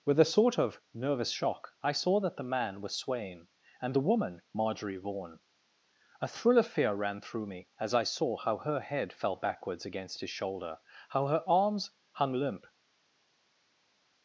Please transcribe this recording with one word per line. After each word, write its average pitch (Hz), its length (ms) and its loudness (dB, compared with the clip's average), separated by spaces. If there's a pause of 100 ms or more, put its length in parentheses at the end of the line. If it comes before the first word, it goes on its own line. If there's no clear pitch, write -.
With 143 160 6
a 160 60 10
sort 226 320 4
of 120 240 0 (140)
nervous 123 340 0
shock, - 540 -2
I 147 80 2
saw 180 300 2
that 185 140 -2
the 139 80 -8
man 120 380 -2
was 101 140 -6
Swain, 95 540 -6 (300)
and 127 140 -4
the 139 60 4
woman 135 420 2 (100)
Marjorie 107 460 -2
Vaughan. 92 440 -8 (800)
A - 80 -2
thrill 247 300 4
of 233 80 6
fear 117 300 0
ran 101 260 -4
through 110 240 -6
me 92 220 -10 (120)
as 110 140 -2
I 117 100 4
saw 120 340 -2
how 110 200 -2
her 147 220 -4
head 117 340 -4
fell 98 220 -2
backwards 95 500 -4
against 95 360 -8
his 95 100 -6
shoulder, 90 480 -6 (300)
how 135 180 -2
her 151 200 0
arms 196 440 2 (220)
hung 135 200 0
limp... 127 320 -4 (1600)